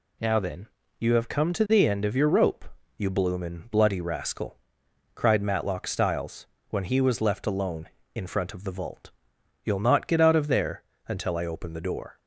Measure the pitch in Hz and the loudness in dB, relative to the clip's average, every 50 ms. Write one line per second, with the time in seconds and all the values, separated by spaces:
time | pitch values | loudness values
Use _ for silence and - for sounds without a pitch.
0 | _ _ _ _ 113 113 110 110 95 87 73 85 101 _ _ _ _ _ _ _ | _ _ _ _ -2 0 0 0 0 -2 -6 -8 -14 _ _ _ _ _ _ _
1 | 113 117 120 117 117 - - 147 151 170 175 - 214 - 220 214 160 110 104 101 | 0 2 2 2 0 0 -2 0 0 0 2 0 2 4 4 4 4 4 2 0
2 | 101 104 110 131 147 151 160 220 202 101 - _ - - - - _ _ _ - | 0 0 2 2 2 4 4 4 4 2 2 _ -12 -12 -12 -14 _ _ _ -4
3 | 101 98 95 98 92 90 90 90 90 85 85 85 85 - - 107 107 107 101 90 | -2 0 2 2 2 2 0 -2 -4 -6 -8 -10 -10 -2 2 4 4 4 2 0
4 | 85 85 82 71 - - - - - - - _ _ _ _ _ _ _ _ _ | -4 -4 -4 -4 -6 -8 -6 -6 -8 -8 -8 _ _ _ _ _ _ _ _ _
5 | _ _ _ - - 117 110 104 101 101 98 87 - 98 92 90 - - - - | _ _ _ 0 2 2 2 2 2 0 -2 -2 -2 -2 -4 -4 -6 -6 -2 0
6 | 110 95 85 71 71 73 - - - _ _ _ _ _ - 101 95 87 123 131 | 0 0 0 -2 -4 -8 -12 -16 -20 _ _ _ _ _ -4 -4 -2 0 0 2
7 | 135 131 117 - 110 107 95 - - 110 98 95 98 92 82 80 80 - _ _ | 2 2 2 2 0 0 0 0 -2 -2 -2 0 -2 -2 -4 -6 -8 -12 _ _
8 | _ _ _ 113 92 90 - 101 90 87 - 90 98 98 90 92 87 71 - _ | _ _ _ -8 -8 -4 -4 -4 -4 -4 -8 -8 -8 -6 -6 -4 -6 -6 -8 _
9 | - - _ _ _ _ _ _ _ _ _ _ _ 117 101 95 104 120 139 - | -20 -20 _ _ _ _ _ _ _ _ _ _ _ -2 -2 2 4 4 2 2
10 | - - 170 160 160 160 160 160 147 151 135 104 87 78 - - _ _ _ _ | 2 0 2 4 6 6 6 4 2 2 0 2 2 0 -4 -8 _ _ _ _
11 | _ - 107 92 - 95 85 85 87 85 82 - - 82 82 82 82 92 85 65 | _ -8 -6 -4 -2 -2 -2 -2 -2 -4 -4 -6 -6 -8 -6 -6 -4 -4 -4 -4
12 | - - - _ _ | -6 -12 -16 _ _